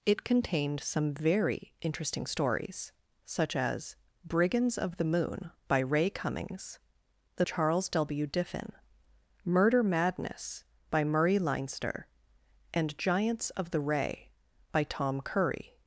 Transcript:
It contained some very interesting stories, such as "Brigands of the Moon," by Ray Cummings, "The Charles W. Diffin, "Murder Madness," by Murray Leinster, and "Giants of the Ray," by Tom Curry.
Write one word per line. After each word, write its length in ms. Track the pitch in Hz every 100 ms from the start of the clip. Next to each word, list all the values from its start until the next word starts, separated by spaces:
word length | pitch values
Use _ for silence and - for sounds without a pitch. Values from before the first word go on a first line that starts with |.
It 180 | - 208
contained 560 | - 247 - 156 143 147
some 340 | - 156 151
very 640 | 143 156 202 165 107 - _
interesting 440 | 160 - 156 -
stories, 680 | 135 - 135 104 - - - _ _ _
such 320 | - - 156
as 400 | 139 127 113 - - _ _
"Brigands 520 | 165 165 180 240 247 -
of 200 | 185 170
the 60 |
Moon," 480 | 165 170 151 - 165 - _
by 120 | 135
Ray 300 | 131 151 185
Cummings, 720 | - 147 127 - 185 - - _ _ _ _ _
"The 100 | -
Charles 460 | 180 - 156 170 185
W. 360 | 170 151 147
Diffin, 460 | 147 135 135 - - - _ _ _ _ _ _
"Murder 380 | - 180 208 247
Madness," 840 | 214 170 175 - - - - - _ _ _
by 140 | 156
Murray 340 | 151 156 170 202
Leinster, 680 | 165 131 135 - - - - _ _ _ _ _ _
and 240 | 170 156 156
"Giants 540 | 190 180 220 226 -
of 200 | - 170
the 80 | 156
Ray," 520 | 143 147 - - - _ _ _ _
by 120 | 156
Tom 380 | 147 - 139 135
Curry. 560 | - 196 165 - - _